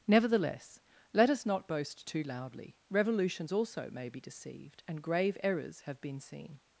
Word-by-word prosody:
Nevertheless, 230 +2 +4 0.3
let 225 +4 +8
us 285 -5 +1
not 195 -3 0
boast 145 -3 -5
too 160 -1 -2
loudly; 130 -2 -10
revolutions 195 -5 +2
also 220 +3 -1
may 125 0 -8
be 130 +2 -11
deceived, 145 - -14
and 155 -3 -7
grave 175 +5 +2
errors 195 -6 -1
have 140 -3 -10
been 140 -1 -8
seen. 145 0 -15
170 Hz, 160 wpm, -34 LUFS, 145-210 Hz, 0.3 s, let